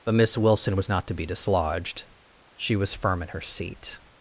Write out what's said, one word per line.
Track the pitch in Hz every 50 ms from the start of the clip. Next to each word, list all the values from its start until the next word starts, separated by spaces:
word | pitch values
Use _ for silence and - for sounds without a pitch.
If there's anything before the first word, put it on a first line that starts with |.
| _
But | 113 113
Miss | 113 113 110 -
Wilson | 120 107 110 107 104 - - 95
was | 95 95 -
not | 101 90 -
to | - 92
be | 87 85
dislodged; | 85 85 - - 104 98 90 80 76 78 87 87 - - - - - - - _ _ _ - - - _
she | - - - 113
was | 98 98 - -
firm | - - 98 92 87 82
in | 82
her | - 82
seat. | - - - - 87 - - - - - - - - - - -